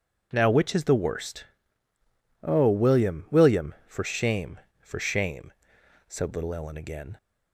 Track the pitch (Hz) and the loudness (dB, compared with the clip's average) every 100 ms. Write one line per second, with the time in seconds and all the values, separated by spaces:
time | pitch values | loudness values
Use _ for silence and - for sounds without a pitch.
0 | _ _ _ 123 113 123 175 180 151 127 | _ _ _ 2 4 4 2 -2 2 2
1 | 82 - - - - _ _ _ _ _ | 2 -4 -12 -16 -20 _ _ _ _ _
2 | _ _ _ _ - 160 127 101 120 131 | _ _ _ _ -2 2 2 4 4 4
3 | 104 80 - 151 156 98 76 - _ - | 2 -4 0 6 6 4 -4 -14 _ -8
4 | - - 117 107 71 - _ _ _ - | -8 -4 -2 -2 -6 -14 _ _ _ -8
5 | - 104 95 67 - _ _ _ _ _ | -4 -4 -4 -8 -18 _ _ _ _ _
6 | _ - 82 85 82 85 78 78 85 76 | _ -8 -6 -6 -6 -8 -10 -12 -12 -12
7 | 71 104 _ _ _ | -14 -18 _ _ _